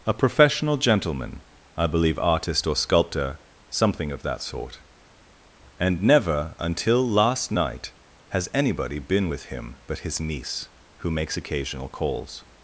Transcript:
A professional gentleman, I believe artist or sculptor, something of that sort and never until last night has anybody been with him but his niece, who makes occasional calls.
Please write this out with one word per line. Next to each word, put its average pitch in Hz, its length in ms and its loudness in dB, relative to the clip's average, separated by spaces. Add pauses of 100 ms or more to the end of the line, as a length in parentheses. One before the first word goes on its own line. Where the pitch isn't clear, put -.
A 110 80 2
professional 147 600 4
gentleman, 69 640 0 (360)
I 82 80 2
believe 80 320 2
artist 82 480 0
or 78 100 0
sculptor, 73 640 0 (320)
something 85 420 0
of 69 120 -8
that 65 180 -4
sort 60 400 -10 (1000)
and 90 220 0
never 90 580 4
until 113 480 0
last 113 440 2
night 78 400 -2 (380)
has 92 240 -2
anybody 76 460 0
been 92 300 0
with 71 180 -4
him 60 300 -10 (120)
but 76 120 -4
his - 200 -6
niece, 78 480 -6 (300)
who 87 120 -4
makes 80 280 -2
occasional 69 500 -6
calls. - 560 -6 (200)